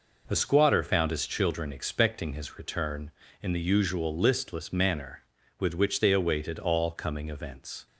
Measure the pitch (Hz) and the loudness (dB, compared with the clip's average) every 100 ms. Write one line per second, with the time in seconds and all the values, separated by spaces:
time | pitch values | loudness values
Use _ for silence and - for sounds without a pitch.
0 | _ _ - 98 - 143 151 98 78 90 | _ _ -4 -2 4 6 6 4 4 2
1 | 80 78 - - 92 82 78 71 - - | 2 -2 -4 0 0 0 -6 -6 -6 0
2 | 113 - 80 73 73 - - 87 78 76 | 0 0 -6 -4 -8 -10 -8 -4 -2 -4
3 | 76 _ - - 98 87 85 101 95 90 | -8 _ -20 -8 -4 -2 2 2 2 0
4 | 80 80 113 127 - 82 - 92 95 78 | -2 2 2 2 -6 -8 -4 0 0 0
5 | 69 - _ _ _ _ 92 85 101 - | -6 -16 _ _ _ _ -2 2 0 4
6 | 104 98 85 76 73 80 87 82 85 - | 2 4 2 0 -2 -4 0 2 0 -2
7 | 85 76 76 73 73 65 - - - | -4 -4 -6 -6 -8 -10 -14 -16 -16